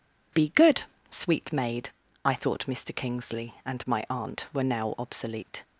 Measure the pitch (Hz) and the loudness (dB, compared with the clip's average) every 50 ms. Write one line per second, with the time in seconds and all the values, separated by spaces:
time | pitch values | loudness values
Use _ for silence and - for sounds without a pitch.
0 | _ _ _ _ _ _ _ 156 151 151 _ - 320 330 262 - - - _ _ | _ _ _ _ _ _ _ 2 2 4 _ 8 8 8 8 4 -4 -10 _ _
1 | _ _ - - - - 165 - - - 156 139 123 120 117 120 - - _ _ | _ _ -6 -4 2 2 0 0 0 -2 -2 -2 0 -2 -4 -6 -8 -10 _ _
2 | _ _ _ _ _ 139 131 - - 135 - - - - 127 - - - - - | _ _ _ _ _ 0 0 2 0 -2 -2 0 -4 -4 -4 -4 -4 -6 -6 -4
3 | - 123 123 123 - - 117 117 117 117 - - _ 131 131 123 - 127 120 107 | -4 -4 -4 -4 -4 -4 -6 -6 -6 -8 -12 -10 _ -6 -6 -6 0 0 0 0
4 | - _ 127 123 110 98 - - - - - 139 131 131 123 113 110 110 - - | 0 _ -4 -4 -4 -6 -6 -8 -10 -4 -2 0 0 2 0 0 0 -2 -4 -4
5 | 123 _ - - - 113 110 110 - _ - - - _ _ | -6 _ -4 -4 -4 -4 -6 -6 -8 _ -10 -12 -12 _ _